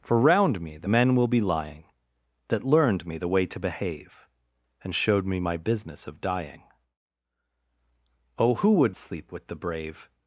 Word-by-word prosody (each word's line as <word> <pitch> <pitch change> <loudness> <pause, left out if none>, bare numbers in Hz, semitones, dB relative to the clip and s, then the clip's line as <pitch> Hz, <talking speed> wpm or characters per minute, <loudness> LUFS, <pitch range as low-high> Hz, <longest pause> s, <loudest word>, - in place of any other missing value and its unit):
For 115 - +1
round 155 - +5
me 80 -2 -11
the 90 +6 -8
men 120 +4 +4
will 120 -1 +4
be 120 0 +2
lying 80 -5 -3 0.6
That - - -2
learned 135 - +3
me 80 -1 -7
the 85 - -4
way 95 0 +2
to - - -9
behave. - - -7 0.6
And - - -7
showed 100 -3 +2
me 95 -1 -2
my 85 -1 -2
business 110 +5 -5
of 75 0 -14
dying: 90 -6 -5 1.8
Oh 120 +1 +4
who 210 - +4
would 140 - +3
sleep - - -9
with - - -12
the - - -10
brave? 80 -2 -8
95 Hz, 170 wpm, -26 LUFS, 85-120 Hz, 1.8 s, round